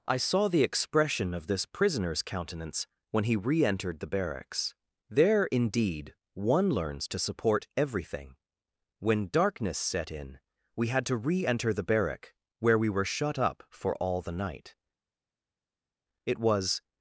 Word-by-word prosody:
I 125 Hz, -, +2 dB
saw 190 Hz, +10 st, +3 dB
the 175 Hz, -4 st, +4 dB
expression 135 Hz, -, +2 dB
of 85 Hz, -3 st, -8 dB
this 95 Hz, +2 st, -1 dB
prisoner's 95 Hz, -, +1 dB
countenance 85 Hz, -4 st, -5 dB, 0.2 s
when 110 Hz, -1 st, +1 dB
he 115 Hz, 0 st, +3 dB
re 140 Hz, +10 st, +2 dB
entered 95 Hz, -, -1 dB
the -, -, -7 dB
barracks. 95 Hz, -3 st, -3 dB, 0.4 s
There, 205 Hz, -1 st, +5 dB
indeed, 110 Hz, -, 0 dB, 0.2 s
one 130 Hz, -, +2 dB
learns 75 Hz, -, -2 dB
to -, -, -5 dB
support 110 Hz, -2 st, 0 dB
everything. 95 Hz, -, -3 dB, 0.6 s
When 105 Hz, -1 st, +1 dB
darkness 155 Hz, -, +1 dB
set -, -, -1 dB
in 70 Hz, -3 st, -11 dB, 0.4 s
we 115 Hz, 0 st, 0 dB
had 130 Hz, +1 st, +1 dB
to 125 Hz, +1 st, 0 dB
re 160 Hz, -, 0 dB
enter 120 Hz, -2 st, +1 dB
the -, -, -3 dB
barrack, 110 Hz, -2 st, 0 dB, 0.3 s
where 115 Hz, -1 st, +6 dB
we 110 Hz, 0 st, +2 dB
were 100 Hz, -1 st, 0 dB
shut 150 Hz, +8 st, -1 dB
up -, -, 0 dB
for -, -, -3 dB
all 90 Hz, -1 st, -1 dB
the 85 Hz, -, -8 dB
night. 95 Hz, +1 st, -7 dB, 1.5 s
It 125 Hz, -, 0 dB
was 105 Hz, -5 st, +2 dB
110 Hz, 150 wpm, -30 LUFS, 90-130 Hz, 1.5 s, where